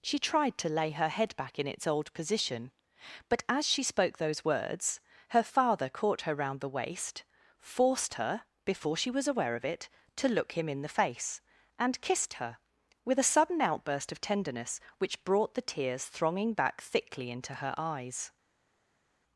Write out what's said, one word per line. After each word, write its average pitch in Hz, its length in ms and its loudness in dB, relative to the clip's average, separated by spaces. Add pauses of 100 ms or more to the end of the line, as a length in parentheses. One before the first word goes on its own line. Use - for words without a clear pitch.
She - 160 0
tried 302 380 2
to 170 120 -2
lay 156 220 2
her 156 180 0
head 214 260 0
back 135 240 -6
in 143 80 0
its - 180 -8
old 151 280 0
position; 143 580 -2 (580)
but 240 180 2
as 277 200 2
she - 160 2
spoke - 340 2
those 156 280 -2
words, - 540 0 (300)
her 233 140 6
father 220 460 4
caught - 320 0
her 160 120 -2
round 139 260 -2
the 135 140 -6
waist, 135 500 -6 (360)
forced - 560 2
her, 135 300 -2 (200)
before 165 320 0
she 247 140 -2
was 269 160 0
aware 170 280 0
of 120 80 -6
it, 160 260 -6 (260)
to - 120 0
look 208 260 0
him 160 140 0
in 139 140 -4
the 147 80 -6
face, - 500 0 (380)
and 247 240 0
kissed - 340 0
her, 117 220 -6 (480)
with 254 140 4
a 262 140 4
sudden 320 280 4
outburst 147 500 0
of 160 80 -8
tenderness 156 600 -2 (180)
which - 260 -4
brought 196 300 2
the - 160 -4
tears 131 360 -2
thronging 190 480 0
back - 280 0
thickly - 480 -2
into 123 260 -8
her 135 220 -4
eyes. 139 540 -6 (1040)